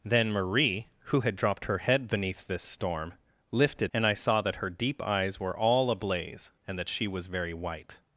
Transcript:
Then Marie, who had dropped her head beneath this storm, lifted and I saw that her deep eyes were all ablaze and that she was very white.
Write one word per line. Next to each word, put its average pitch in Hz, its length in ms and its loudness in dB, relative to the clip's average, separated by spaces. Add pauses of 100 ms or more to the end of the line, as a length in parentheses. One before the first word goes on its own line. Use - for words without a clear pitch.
Then 113 280 4
Marie, 104 560 2 (180)
who 143 160 4
had 113 140 0
dropped 101 300 0
her 98 140 0
head 127 280 2
beneath 98 400 -2
this 90 160 -4
storm, 85 500 -4 (380)
lifted 120 420 2
and 113 120 2
I 107 80 4
saw 110 280 2
that 98 140 0
her 95 140 -4
deep 117 320 -4
eyes 98 360 0
were 92 180 -4
all 123 340 4
ablaze 95 640 -4 (140)
and 95 120 -6
that 87 100 -4
she - 180 -2
was 92 220 -4
very 87 260 -4
white. 82 460 -8 (160)